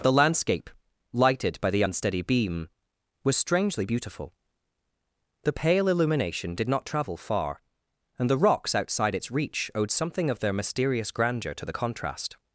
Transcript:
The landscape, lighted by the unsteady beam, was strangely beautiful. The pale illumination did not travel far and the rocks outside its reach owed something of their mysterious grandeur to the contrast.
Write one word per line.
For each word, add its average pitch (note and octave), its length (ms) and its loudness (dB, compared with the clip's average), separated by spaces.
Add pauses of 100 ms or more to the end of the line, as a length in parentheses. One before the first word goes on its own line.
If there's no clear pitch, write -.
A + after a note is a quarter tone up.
The C3 80 6
landscape, C#3 580 2 (440)
lighted B2+ 480 2
by G2 80 2
the G2+ 140 4
unsteady F#2+ 400 0
beam, F2 480 0 (540)
was C3+ 120 2
strangely F3+ 500 0
beautiful. A2+ 500 -4 (1080)
The D3+ 80 2
pale F#3 360 2
illumination D3+ 680 0
did A2 140 -2
not C3+ 180 -2
travel C#3 300 -4
far D#2+ 440 -4 (580)
and B2 120 0
the C3 80 2
rocks F#3+ 360 2
outside G#2+ 400 0
its - 160 -6
reach - 440 -4
owed G#2+ 160 0
something E3 400 -2
of A2+ 100 -4
their G#2 120 0
mysterious A#2 600 -2
grandeur A2+ 420 -2
to - 120 -10
the - 60 -6
contrast. - 680 -6 (200)